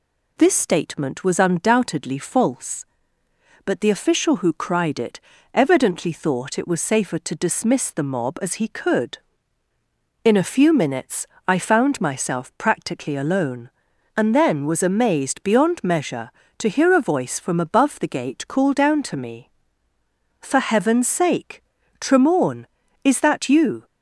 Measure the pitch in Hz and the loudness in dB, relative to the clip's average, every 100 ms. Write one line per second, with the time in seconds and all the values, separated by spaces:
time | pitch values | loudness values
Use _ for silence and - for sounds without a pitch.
0 | _ _ _ - 339 403 - 170 - - | _ _ _ 2 2 2 0 -2 -2 -6
1 | 135 - 185 180 185 175 220 240 240 151 | -6 -2 -2 2 2 2 2 2 2 -6
2 | 127 135 - 262 196 120 - - - _ | -6 -8 -2 0 0 -2 -12 -12 -14 _
3 | _ _ _ _ _ _ - 190 214 196 | _ _ _ _ _ _ -8 -2 0 0
4 | - 330 - 240 175 - - 175 170 131 | 0 0 0 0 0 -2 -4 -2 -2 -4
5 | 113 - _ _ _ - 269 349 247 175 | -8 -10 _ _ _ 2 4 4 4 0
6 | 180 156 165 123 139 - 170 170 - 220 | -6 -4 -2 -2 -4 -8 -4 -4 0 0
7 | 190 165 - 165 175 - 220 262 - - | 0 -6 -6 -4 -2 -2 0 0 -2 -6
8 | 143 131 120 175 190 - 220 - 359 262 | -4 -2 -4 -4 -8 -4 -6 -4 -2 -2
9 | 117 - _ _ _ _ _ _ _ _ | -2 -10 _ _ _ _ _ _ _ _
10 | _ _ - 208 170 - 302 302 151 131 | _ _ 2 2 2 4 4 4 2 -2
11 | - - - _ - 185 - 220 277 269 | -8 -12 -12 _ -2 -2 2 2 2 0
12 | 165 135 - 131 - _ 220 202 - 170 | -4 -4 -6 -6 -8 _ -2 -2 -4 -10
13 | - 139 143 196 147 123 120 _ _ _ | -6 -4 -2 -2 -2 -6 -14 _ _ _
14 | _ - 220 254 320 151 143 160 180 202 | _ -2 2 4 2 0 -2 -2 0 0
15 | 240 156 135 - 196 233 320 349 185 165 | 0 0 -2 -6 0 2 2 0 -2 -2
16 | - 123 113 _ _ _ 220 262 339 370 | -2 -10 -12 _ _ _ -2 2 4 4
17 | 240 143 127 - - 170 165 220 285 - | 2 -2 -4 -8 -4 -2 2 2 2 -2
18 | 165 143 123 - - - 277 277 285 302 | -8 -6 -8 -10 -6 0 0 2 2 0
19 | - 143 123 117 - _ _ _ _ _ | -4 -8 -8 -12 -18 _ _ _ _ _
20 | _ _ _ _ - 269 - 220 196 233 | _ _ _ _ -2 -2 2 0 2 0
21 | 247 - 349 - - - _ _ _ _ | 0 0 0 0 -4 -20 _ _ _ _
22 | - 262 277 359 196 120 117 _ _ _ | 2 4 6 4 0 -4 -16 _ _ _
23 | 277 247 302 285 - 294 277 117 _ _ | 0 2 0 0 2 2 2 -2 _ _